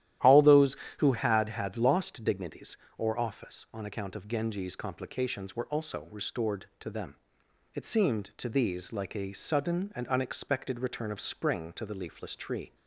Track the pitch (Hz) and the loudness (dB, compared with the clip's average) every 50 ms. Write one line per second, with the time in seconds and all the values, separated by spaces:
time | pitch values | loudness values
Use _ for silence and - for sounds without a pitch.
0 | _ _ _ _ - 127 139 147 143 147 143 143 139 135 - - - - - - | _ _ _ _ 6 10 10 10 10 10 10 10 8 6 2 -6 -12 -16 -2 2
1 | 151 143 123 - - 123 113 110 107 110 110 - 101 98 95 113 117 127 156 185 | 4 4 4 4 2 2 2 2 2 0 -2 -4 -4 -4 -2 2 4 4 4 4
2 | 175 - - - 110 113 101 95 92 80 - - - - - _ - - _ - | 0 -4 -10 -2 0 0 0 0 -4 -8 -8 -10 -14 -14 -14 _ -18 -20 _ -2
3 | 113 110 110 117 120 113 - - - - - - - _ - 110 104 104 - 117 | -2 -2 0 0 -2 -2 -4 -10 -16 -14 -14 -16 -16 _ -10 -8 -8 -6 -6 -6
4 | 101 98 - 101 95 104 117 110 113 113 104 101 92 90 - - - 98 90 - | -6 -6 -6 -8 -6 -4 -2 -2 -2 -2 -2 -2 -4 -4 -6 -6 -8 -8 -6 -8
5 | 95 - - - 127 120 - 101 95 98 - 117 120 - 147 156 160 - - 76 | -12 -8 -4 -4 -2 -2 -4 -6 -8 -8 -6 -6 -6 -4 -4 -4 -4 -4 -8 -8
6 | 78 80 104 104 - - - 127 113 107 104 95 - _ _ _ - 117 101 110 | -10 -10 -10 -8 -8 -6 -2 -2 0 0 -2 -4 -8 _ _ _ -10 -6 -6 -6
7 | 95 71 - _ _ _ _ _ _ _ _ _ _ _ _ 143 - - - 226 | -6 -6 -10 _ _ _ _ _ _ _ _ _ _ _ _ -8 -6 0 2 2
8 | 202 151 113 107 98 - _ - - 120 110 139 123 98 90 90 90 - 117 104 | 4 4 2 0 -2 -6 _ -8 -8 0 2 2 2 2 0 -4 -6 -4 -4 -4
9 | 98 - - 104 98 98 101 - - - 156 143 135 175 170 175 190 202 - 127 | -4 -4 -4 -4 -4 -4 -4 -4 -2 0 0 0 2 0 -2 -2 -2 -4 -4 -6
10 | 123 - 131 127 131 - - - - _ 139 127 - - 123 117 123 123 - - | -2 0 0 -2 0 -2 -4 -6 -2 _ -2 -2 -2 -6 -4 -2 -4 -4 -4 -4
11 | 117 107 104 101 - - - _ - 156 123 90 80 85 - - 113 98 104 95 | -4 -4 -4 -2 -4 -4 -4 _ -2 -2 -2 -2 -4 -8 -8 -8 -8 -8 -6 -8
12 | 92 80 - - 92 90 - - - - 127 101 76 - _ _ _ | -8 -10 -10 -12 -10 -10 -10 -10 -6 -6 -6 -6 -6 -10 _ _ _